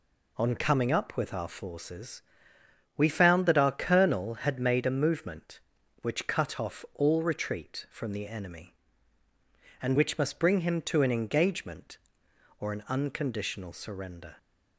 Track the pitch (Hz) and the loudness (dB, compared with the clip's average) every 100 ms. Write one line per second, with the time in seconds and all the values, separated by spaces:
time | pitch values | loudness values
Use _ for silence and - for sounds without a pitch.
0 | _ _ _ - 120 120 - 135 123 165 | _ _ _ -2 -2 0 2 2 4 0
1 | - - 107 95 85 - 95 85 - 90 | 0 -6 -4 -4 -6 -8 -10 -10 -12 -12
2 | 120 - _ _ _ _ _ _ _ - | -12 -16 _ _ _ _ _ _ _ 0
3 | 156 - 175 180 175 147 139 - - 180 | 0 6 6 6 4 6 4 2 4 6
4 | 190 101 101 113 147 131 123 123 127 135 | 6 2 -2 -2 -4 0 2 2 2 2
5 | 156 160 95 80 - - _ _ _ _ | 0 0 -6 -12 -14 -20 _ _ _ _
6 | 117 - - - 147 - 110 - - - | -4 -4 -2 -2 -2 -2 -6 -6 -18 0
7 | 147 160 165 151 - 92 - - - - | 4 4 2 -2 -4 -6 -6 -16 -16 -8
8 | 110 101 101 113 95 85 87 _ _ _ | -4 -4 -6 -8 -8 -12 -18 _ _ _
9 | _ _ _ _ _ _ - - 127 131 | _ _ _ _ _ _ -20 -6 0 2
10 | 151 - 139 - 175 196 170 170 - 156 | 2 0 -2 2 2 2 2 -2 0 2
11 | 131 117 110 147 185 175 - 82 - - | 2 2 0 2 2 0 -10 -12 -16 -20
12 | _ _ _ _ _ _ 104 104 - 131 | _ _ _ _ _ _ -6 -6 -4 -2
13 | 143 - 139 113 - - 92 - - 95 | -2 -2 -4 -2 -6 -6 -10 -10 -10 -8
14 | 92 87 82 - _ _ _ | -8 -10 -16 -18 _ _ _